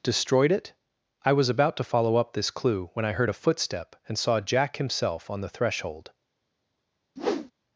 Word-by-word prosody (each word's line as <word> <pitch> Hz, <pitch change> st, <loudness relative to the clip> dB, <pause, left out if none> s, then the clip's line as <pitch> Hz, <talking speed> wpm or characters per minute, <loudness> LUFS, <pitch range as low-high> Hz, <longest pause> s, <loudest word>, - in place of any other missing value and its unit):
"Destroyed 130 Hz, +4 st, +4 dB
it?" 195 Hz, -, -1 dB, 0.5 s
I 135 Hz, -, +6 dB
was 140 Hz, -3 st, +4 dB
about 145 Hz, +5 st, +3 dB
to 130 Hz, -, -2 dB
follow 115 Hz, -1 st, +2 dB
up 120 Hz, -, +2 dB
this 105 Hz, -, -1 dB
clue 100 Hz, -9 st, -2 dB
when 115 Hz, -, -3 dB
I 105 Hz, -, 0 dB
heard 120 Hz, 0 st, +1 dB
a 105 Hz, -, 0 dB
footstep 165 Hz, +7 st, -2 dB
and 110 Hz, -, -6 dB
saw 110 Hz, 0 st, +2 dB
Jack 125 Hz, +8 st, +1 dB
himself 120 Hz, -, -2 dB
on 100 Hz, -1 st, -6 dB
the 95 Hz, -, -7 dB
threshold. -, -, -4 dB
120 Hz, 170 wpm, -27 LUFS, 105-135 Hz, 0.5 s, I